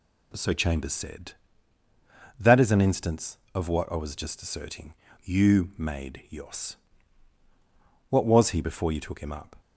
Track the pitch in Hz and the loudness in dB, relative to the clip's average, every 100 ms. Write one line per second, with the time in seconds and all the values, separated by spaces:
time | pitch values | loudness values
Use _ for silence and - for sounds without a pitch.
0 | _ _ _ - - 82 87 82 67 - | _ _ _ -6 -4 0 0 0 -2 -8
1 | - - 87 - _ _ _ _ _ _ | -10 -14 -18 -20 _ _ _ _ _ _
2 | _ - - - 110 127 113 104 98 92 | _ -20 -20 0 6 6 6 4 4 2
3 | 87 80 - - _ - 85 85 85 85 | -4 -6 -12 -16 _ -6 -2 -2 -2 -6
4 | 76 76 76 - - - 73 - 76 - | -8 -10 -12 -12 -12 -12 -12 -14 -18 -20
5 | _ - - 92 101 101 90 - 78 69 | _ -20 -4 2 4 4 2 -6 -6 -6
6 | 67 69 - 76 - - - - _ _ | -10 -14 -16 -14 -14 -12 -14 -16 _ _
7 | _ _ - _ _ _ _ _ _ _ | _ _ -20 _ _ _ _ _ _ _
8 | _ 135 113 113 113 87 78 - 82 78 | _ 0 6 6 6 0 -4 -4 -4 -4
9 | - - 73 76 - - _ | -8 -12 -10 -12 -14 -20 _